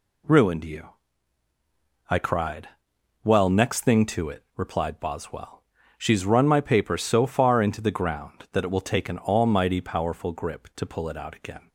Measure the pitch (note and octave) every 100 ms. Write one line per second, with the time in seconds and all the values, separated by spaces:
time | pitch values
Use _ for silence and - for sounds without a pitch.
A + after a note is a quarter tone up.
0 | _ _ - D#3 G#2 E2 D#2+ D2+ - _
1 | _ _ _ _ _ _ _ _ _ _
2 | - F2+ - E2+ D#2+ D#2 - _ _ _
3 | _ _ G#2+ A2 F#2 G2 B2 - - A2
4 | A2 - D#2 C#2+ _ - F#2 - D#2 D2
5 | E2 D2 - - - - _ _ _ _
6 | - G#2+ F#2 A#2 C#3+ D3 C#3+ A2 - F2
7 | - A#2 B2+ - B2+ A#2+ G#2 G#2 G#2+ F#2
8 | F2 D2 - _ - F#2+ F2+ F#2+ - G2
9 | - F2 - G#2+ A#2 G2+ F#2 F2+ - F2
10 | E2 D#2+ F2 E2 E2+ - - - - -
11 | D#2+ D2+ D2 - - E2+ _